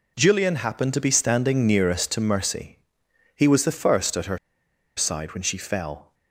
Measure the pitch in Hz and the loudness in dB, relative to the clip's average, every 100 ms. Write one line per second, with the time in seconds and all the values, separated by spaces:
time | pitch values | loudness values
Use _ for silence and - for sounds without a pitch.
0 | _ - 160 196 190 160 113 - 131 135 | _ 2 4 4 0 -2 -4 -2 -2 0
1 | 135 - - 120 127 135 113 101 90 87 | 0 0 2 0 2 2 4 4 2 0
2 | - - 107 101 - - 80 _ _ _ | -4 -4 -2 -2 -2 -8 -12 _ _ _
3 | _ _ _ _ 143 139 - 156 - 110 | _ _ _ _ 4 4 2 0 2 2
4 | - 92 92 92 _ _ _ _ _ - | 0 -6 -6 -8 _ _ _ _ _ -6
5 | - 78 80 95 90 92 - 101 78 71 | -6 -4 -8 -6 -6 -8 -6 -6 -6 -12
6 | _ _ _ | _ _ _